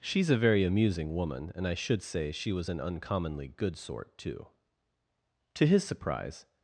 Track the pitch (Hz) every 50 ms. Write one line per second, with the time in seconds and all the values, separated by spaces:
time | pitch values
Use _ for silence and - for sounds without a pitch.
0 | - - - 190 190 160 139 110 120 117 107 101 95 90 92 104 113 107 87 85
1 | 78 78 80 87 87 80 65 64 73 87 - 87 95 90 85 - - - 120 92
2 | - - - 87 78 76 76 - - 113 95 90 85 92 87 78 67 87 90 87
3 | - - 101 95 85 80 76 73 69 67 - - 107 95 80 - - - 67 53
4 | 50 _ _ - - 82 58 50 - - _ _ _ _ _ _ _ _ _ _
5 | _ _ _ _ _ _ _ _ _ _ _ - 156 151 190 196 - - - -
6 | - - 67 - - - - - - _ _ _